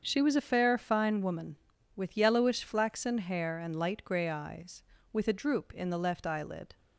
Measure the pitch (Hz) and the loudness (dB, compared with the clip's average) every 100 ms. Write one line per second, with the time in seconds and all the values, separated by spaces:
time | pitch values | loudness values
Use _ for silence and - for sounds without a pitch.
0 | - 277 285 285 - 240 240 247 - 214 | -2 2 4 2 2 4 4 2 2 2
1 | 214 214 190 165 160 147 _ _ _ - | 2 0 0 -2 -6 -12 _ _ _ -8
2 | 190 - 214 233 247 233 - 214 220 - | -6 4 4 6 4 2 -2 0 0 -2
3 | 247 240 180 180 165 165 170 160 170 208 | -4 -2 -2 -2 -2 -4 -4 -2 -2 -4
4 | - 180 170 151 151 160 175 - _ - | -4 -2 0 -4 -6 -12 -14 -18 _ -20
5 | _ 220 220 196 285 247 - - 180 170 | _ -2 0 0 0 0 -2 -6 -4 0
6 | 180 175 165 156 143 - - - _ | 0 -2 -4 -4 -6 -10 -12 -18 _